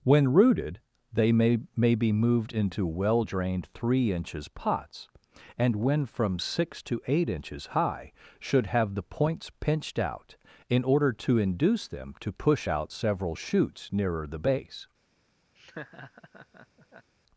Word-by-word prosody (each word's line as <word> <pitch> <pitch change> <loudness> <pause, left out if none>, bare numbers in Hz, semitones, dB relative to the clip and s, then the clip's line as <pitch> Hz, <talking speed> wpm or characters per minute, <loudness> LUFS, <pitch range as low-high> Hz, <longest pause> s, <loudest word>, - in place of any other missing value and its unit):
When 135 -1 +6
rooted 200 - +5 0.3
they 115 0 +4
may 115 0 +4 0.2
may 120 0 +4
be 115 -1 +2
moved 115 +2 +2
into 100 -4 -1
well 100 +8 +1
drained 95 -4 -3
three 120 -3 +1
inches 85 -4 -6
pots, - - -5 0.5
and 120 -1 +2
when 135 +6 +1
from 105 -7 -2
six 170 - -3
to 120 - -4
eight 165 +5 +2
inches 70 -3 -7
high, - - -2 0.3
should 135 -2 +1
have 110 -5 0
the 100 - -4
points 155 - -3
pinched 150 0 -2
out - - -5 0.3
in 125 +1 +2
order 140 +1 +4
to 115 +4 +1
induce 110 - +1
them 70 +1 -12
to - - -5
push 150 -9 +1
out 75 -3 -2
several 95 -7 -2
shoots - - -2
nearer 90 -6 -2
the 80 +1 -10
base. 135 - -2
115 Hz, 140 wpm, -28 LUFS, 95-130 Hz, 0.5 s, When